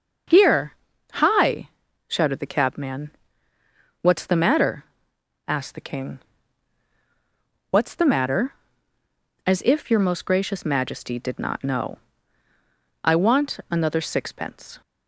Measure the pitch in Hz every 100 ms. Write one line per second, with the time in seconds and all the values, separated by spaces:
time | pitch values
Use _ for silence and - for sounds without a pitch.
0 | _ _ _ 349 370 156 147 _ _ _
1 | _ - 330 427 185 - - _ _ _
2 | _ - 151 135 139 - 131 - 135 131
3 | 151 _ _ _ _ _ _ _ _ _
4 | 175 180 - 170 170 302 135 - _ _
5 | _ _ _ _ - 151 - - - 139
6 | 135 139 _ _ _ _ _ _ _ _
7 | _ _ _ _ _ _ _ 196 240 -
8 | 339 143 131 143 262 _ _ _ _ _
9 | _ _ _ _ - 185 - 302 - 226
10 | 185 175 - 190 196 190 151 139 131 -
11 | - 120 127 - - - 135 127 - -
12 | _ _ _ _ _ _ _ _ _ _
13 | - 165 196 269 294 - - 170 160 160
14 | - 135 - - - - - - _ _